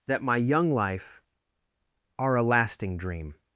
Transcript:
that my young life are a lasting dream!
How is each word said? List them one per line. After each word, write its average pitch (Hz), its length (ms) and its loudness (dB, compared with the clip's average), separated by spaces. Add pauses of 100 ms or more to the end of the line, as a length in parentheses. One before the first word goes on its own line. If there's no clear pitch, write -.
that 135 140 -2
my 123 160 2
young 147 340 2
life 98 500 -2 (960)
are 131 180 0
a 120 80 2
lasting 113 540 0
dream! 82 380 -8 (200)